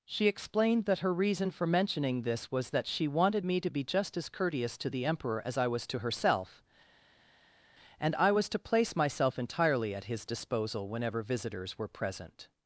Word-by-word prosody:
She 210 - +1
explained 220 +2 +2
that 195 -4 +2
her 185 +2 +1
reason 195 0 +1
for 175 -1 -2
mentioning 150 -8 +1
this 115 -1 -3
was 130 -2 -2
that - - 0
she 160 - 0
wanted 185 +7 +3
me 180 0 +1
to 180 -1 -2
be 140 -2 -2
just 190 +7 -1
as 170 - -3
courteous 135 -11 -2
to - - -4
the 130 -2 -3
Emperor 130 -9 -1
as 125 +2 -5
I 125 -1 +3
was 120 -1 -2
to 130 - -3
herself, 110 -6 0 1.3
and 155 +1 0
I 195 +4 +6
was 210 -1 +2
to 215 - -2
place 230 -3 +2
myself 145 -4 +2
entirely 125 -6 +1
at 100 +4 -8
his 110 -2 -5
disposal 110 -3 -3
whenever 115 0 -2
visitors 105 -5 -5
were - - -5
present. - - -8
140 Hz, 190 wpm, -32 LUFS, 115-185 Hz, 1.3 s, I